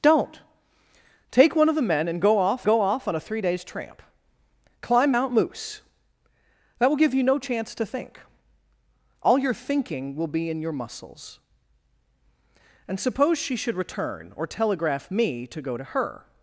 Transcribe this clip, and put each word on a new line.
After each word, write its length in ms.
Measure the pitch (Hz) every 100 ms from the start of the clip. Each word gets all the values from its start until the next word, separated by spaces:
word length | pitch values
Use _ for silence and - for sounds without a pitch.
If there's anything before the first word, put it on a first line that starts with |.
"Don't. 400 | 294 311 175 - _ _ _ _ _ _ _ _ _
Take 260 | - 302
one 140 | 320 302
of 60 |
the 60 | 311
men 260 | 226 151 170
and 140 | 170
go 160 | 196 214
off 300 | 185 240
go 160 | 208 226
off 280 | 196 254 -
on 80 | 160
a 40 |
three 220 | - 220
days' 220 | 185 180
tramp. 380 | - 196 - - - _ _ _ _ _ _ _
Climb 320 | - 240 285
Mount 220 | 247 262
Moose. 480 | 233 165 - - - _ _ _ _ _ _ _ _ _ _
That 100 | 254
will 80 | 285
give 160 | 311
you 100 | 262
no 160 | 254 269
chance 360 | - 233 220
to 100 | -
think. 360 | 214 247 - - - _ _ _ _ _ _ _ _ _
All 160 | 175 269
your 160 | 269
thinking 600 | 226 - 285 - 135 135
will 140 | 139 165
be 200 | 156 165
in 120 | 160
your 100 | 160
muscles." 680 | 147 113 - 76 - - - _ _ _ _ _ _ _ _ _ _ _ _ _ _ -
"And 120 | 190
suppose 380 | 254 - 302 339
she 200 | - 247
should 180 | -
return 580 | 180 180 - 147 90 85
or 120 | 101 160
telegraph 640 | - 220 180 160 139 -
me 340 | 196 220 120 123
to 140 | 160
go 160 | 139 120
to 60 |
her?" 420 | 135 269 220 52 _ _